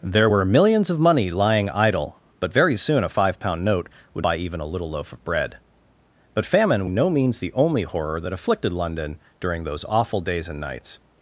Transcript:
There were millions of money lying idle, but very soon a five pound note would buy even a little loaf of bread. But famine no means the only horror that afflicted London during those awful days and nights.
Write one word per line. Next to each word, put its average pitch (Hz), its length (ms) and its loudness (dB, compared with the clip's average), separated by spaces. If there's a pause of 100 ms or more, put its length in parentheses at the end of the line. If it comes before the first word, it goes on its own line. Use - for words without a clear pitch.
There 107 260 4
were 101 180 4
millions 190 460 4
of 160 100 -2
money 151 280 4
lying 101 420 2
idle, 90 500 0 (180)
but 87 140 -2
very 143 240 2
soon 143 260 0
a 85 60 -2
five 95 320 0
pound 87 240 -4
note 95 240 0 (260)
would 85 100 -6
buy 85 140 0
even 85 240 -8
a 76 60 -6
little 82 240 -8
loaf 76 240 -8
of - 100 -20
bread. 78 340 -4 (760)
But 104 120 -2
famine 156 420 2
no 120 220 0
means 131 280 0
the - 160 -8
only 143 300 0
horror 80 360 -4
that 90 140 -6
afflicted 110 400 -2
London 80 440 -6 (220)
during 85 240 -4
those 76 240 -8
awful 107 340 -2
days 85 260 -4
and 73 120 -10
nights. 67 400 -10 (220)